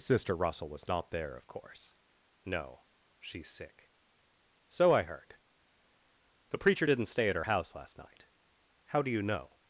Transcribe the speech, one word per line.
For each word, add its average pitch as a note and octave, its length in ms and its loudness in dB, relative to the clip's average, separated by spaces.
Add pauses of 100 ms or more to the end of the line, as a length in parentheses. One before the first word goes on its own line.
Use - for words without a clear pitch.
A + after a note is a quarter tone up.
"Sister G2+ 340 2
Russell E2 320 0
was D2 200 -12
not F2 240 -2
there, D2+ 240 -4
of B1 100 -18
course?" - 480 -16 (500)
"No; D2+ 380 -6 (380)
she's - 280 -12
sick." - 440 -16 (760)
"So F3 240 6
I A#2 120 6
heard. D#2+ 320 -12 (1160)
The C3+ 60 -4
preacher F#3 300 4
didn't B2 200 4
stay A2 240 2
at F2 60 0
her D#2+ 100 -2
house G2 300 0
last C#2 220 -14
night." - 300 -20 (640)
"How D3 120 2
do C3+ 100 -2
you A2 120 0
know?" G2+ 340 -2 (140)